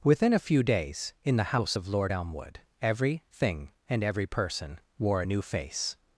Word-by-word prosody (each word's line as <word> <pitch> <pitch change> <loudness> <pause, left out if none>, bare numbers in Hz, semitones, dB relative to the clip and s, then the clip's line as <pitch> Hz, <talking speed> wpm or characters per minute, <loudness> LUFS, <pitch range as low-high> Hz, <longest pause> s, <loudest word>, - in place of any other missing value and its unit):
Within 150 +11 +6
a 215 - +6
few 150 -7 +3
days, 95 - 0
in 135 - +3
the 110 -4 +1
house 115 -2 +2
of 100 -4 -5
Lord 100 -1 +1
Elmwood, 85 -6 -6 0.2
every 130 +8 +1
thing, 75 -6 -2 0.2
and 115 -4 +1
every 105 -1 0
person, 80 +2 -3 0.2
wore 100 -4 +2
a - - 0
new 100 +3 -1
face. - - -3
105 Hz, 185 wpm, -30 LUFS, 90-125 Hz, 0.2 s, Within